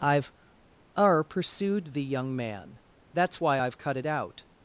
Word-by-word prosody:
I've, 145 -2 +3 0.6
er," 195 -6 +7
pursued 190 0 -2
the 145 -1 -2
young 130 -1 -3
man,' 110 -6 -7 0.3
that's 175 +1 +1
why 145 -5 +3
I've 125 -2 -2
cut 140 -2 -3
it 130 - -4
out." 150 -2 -3
145 Hz, 155 wpm, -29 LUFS, 130-175 Hz, 0.6 s, er